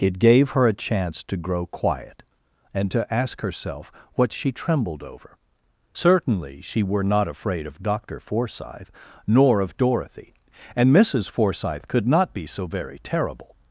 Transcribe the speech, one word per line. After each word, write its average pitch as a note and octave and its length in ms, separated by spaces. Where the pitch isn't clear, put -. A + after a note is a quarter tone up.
It F#2+ 160
gave A#2+ 340
her C3 140
a A2 80
chance F#2 520
to F#2+ 120
grow F2 300
quiet, C2 560
and G2 180
to A2+ 240
ask B2 280
herself E2 500
what - 180
she - 180
trembled G2+ 540
over. C2 320
Certainly G2+ 680
she - 200
were G2 220
not G2+ 240
afraid E2 380
of D2+ 160
Doctor G#2 360
Forsythe, - 720
nor A#2+ 320
of F#2+ 160
Dorothy, A#2 560
and B2+ 200
Missus D#3 340
Forsythe F#2+ 600
could A2+ 200
not E3+ 280
be F2 100
so F#2 220
very D#2 320
terrible. - 580